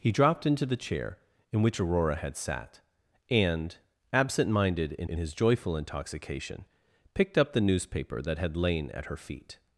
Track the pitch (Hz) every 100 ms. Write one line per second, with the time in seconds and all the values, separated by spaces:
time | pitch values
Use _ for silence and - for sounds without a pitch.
0 | 120 107 143 170 151 143 135 123 - 78
1 | 57 - _ _ _ 107 113 - 87 87
2 | 80 73 71 - - 64 58 - _ _
3 | _ _ _ 117 92 82 82 - _ _
4 | _ 127 135 - 101 104 95 85 78 73
5 | 85 82 82 - 113 123 - 80 76 73
6 | - 78 - 71 - - - _ _ _
7 | _ - 190 - 139 120 98 92 - -
8 | 67 60 76 80 85 80 90 82 69 -
9 | - 71 - 67 - - _